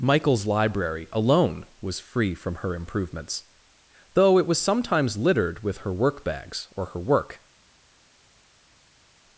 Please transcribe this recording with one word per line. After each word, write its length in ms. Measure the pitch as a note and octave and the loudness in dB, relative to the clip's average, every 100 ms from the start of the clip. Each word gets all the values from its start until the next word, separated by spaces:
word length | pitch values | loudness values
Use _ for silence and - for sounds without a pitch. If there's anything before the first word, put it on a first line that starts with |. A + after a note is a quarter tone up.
Michael's 440 | B2 D3+ D3+ A#2+ G#2 | 2 2 4 2 2
library 600 | G#2 A2 G2+ E2+ D#2+ D#2+ | 0 0 0 -4 -4 -6
alone 540 | A2 A2 D#3+ B2+ E2 - _ | -2 4 4 2 -2 -14 _
was 200 | F#2+ - | -8 -8
free 340 | - B2 G#2 | -6 -2 -2
from 220 | E2 F2 | -2 -8
her 180 | F2+ F#2+ | -6 -6
improvements, 760 | F2 E2+ G#2+ F2+ D#2+ - - - _ _ _ _ _ _ | -6 -6 -6 -4 -8 -10 -12 -12 _ _ _ _ _ _
though 240 | - G3 F#3 | 4 6 6
it 80 | E3 | 4
was 120 | E3 | 0
sometimes 560 | - A3+ A#3 E3 C3 | 0 0 0 0 0
littered 460 | G#2 C#3+ D#3 E2+ - | 0 2 2 0 -2
with 240 | G2+ - | -6 -4
her 80 | G2+ | -6
work 320 | F#2 C3+ C#3 | 0 0 0
bags 440 | E2 D2 - - - | -6 -6 -10 -12 -12
or 120 | - F2+ | -10 -8
her 120 | F2 | -8
work. 420 | F#2+ C3+ - - _ _ _ _ _ _ _ _ _ _ _ _ _ _ _ _ _ _ _ | 0 0 0 -18 _ _ _ _ _ _ _ _ _ _ _ _ _ _ _ _ _ _ _